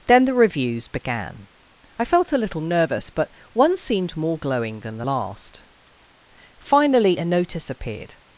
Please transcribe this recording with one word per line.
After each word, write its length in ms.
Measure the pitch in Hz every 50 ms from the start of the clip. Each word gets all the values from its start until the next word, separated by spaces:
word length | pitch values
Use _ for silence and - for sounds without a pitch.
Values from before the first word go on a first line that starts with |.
| -
Then 180 | - 240 254 262
the 80 | 262 254
reviews 540 | 247 233 196 - 147 127 120 117 117 -
began. 600 | - - 123 - 131 120 113 95 - - - 95 - _ _ _ _ - _ - - - -
I 60 | 233
felt 280 | - - 349 359 - 302
a 40 |
little 240 | 262 220 196 - 160
nervous 480 | 156 165 175 170 165 151 127 104 - -
but 220 | - - 151 - - - - - -
one 240 | 220 269 330 370
seemed 400 | 370 - - 233 190 185 170 -
more 200 | 160 156 160 165
glowing 420 | 160 - 139 131 123 117 110 110 107
than 180 | 101 110 110
the 80 | 110
last. 640 | 117 139 139 127 104 95 110 - - - - - - _ _ _ _ _ _ _ _ _ _ _ _ _ - - - - _ -
Finally, 600 | - - 277 285 294 294 262 247 214 190 175
a 80 | - 165
notice 460 | 170 175 180 180 - - 165 - -
appeared 460 | 127 _ - 123 107 - - - - - _ _ _